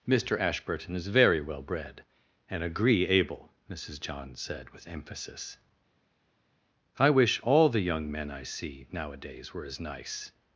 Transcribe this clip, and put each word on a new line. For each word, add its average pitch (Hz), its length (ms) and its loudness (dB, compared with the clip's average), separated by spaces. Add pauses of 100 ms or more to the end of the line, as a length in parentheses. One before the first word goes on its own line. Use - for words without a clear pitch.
Mister 123 320 2
Ashburton 87 580 -2
is 90 140 -4
very 101 320 6
well 73 200 -6
bred 76 440 -8 (440)
and 85 140 -4
agree 90 460 2
able," 92 440 2 (140)
Missus 78 320 -10
John 69 380 -10
said, - 340 -10
with - 180 -20
emphasis." - 720 -12 (1400)
I 143 120 6
wish 131 300 4
all 147 280 6
the 113 120 2
young 80 280 -2
men 73 220 -4
I 69 100 -10
see 67 480 -10
nowadays 71 640 -10
were 82 100 -8
as 69 160 -10
nice." 69 520 -10 (240)